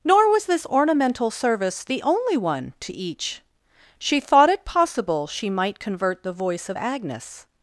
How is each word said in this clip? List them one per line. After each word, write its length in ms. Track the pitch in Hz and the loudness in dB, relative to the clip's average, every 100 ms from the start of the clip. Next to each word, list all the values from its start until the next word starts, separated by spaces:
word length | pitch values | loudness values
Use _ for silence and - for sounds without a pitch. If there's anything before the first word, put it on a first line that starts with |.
Nor 280 | 311 392 440 | 6 6 6
was 160 | 427 392 | 2 2
this 180 | 339 | -2
ornamental 640 | - 262 302 311 254 247 233 | 0 2 2 2 2 0 -4
service 540 | - 247 220 190 - | 0 0 0 -2 -4
the 180 | - 262 | -6 -4
only 340 | 277 339 508 | 0 0 0
one 380 | 311 175 135 127 - | 0 0 -4 -6 -12
to 140 | - | -14
each 500 | 180 185 151 - - _ _ _ _ _ _ | -8 -8 -8 -10 -10 _ _ _ _ _ _
she 200 | - 285 | -2 -2
thought 300 | - 277 302 | 4 6 6
it 160 | 392 | 4
possible 600 | - 359 339 - 180 156 147 | -2 0 0 0 -2 -2 -4
she 200 | - 208 | -6 -4
might 300 | 190 190 - | -2 -2 -4
convert 460 | - 185 190 185 | -8 -2 -2 -2
the 100 | 190 | -8
voice 360 | 180 185 175 - | -4 -4 -2 -6
of 100 | 190 | -6
Agnes. 720 | 220 277 180 120 - - _ _ | -4 -4 -6 -10 -12 -20 _ _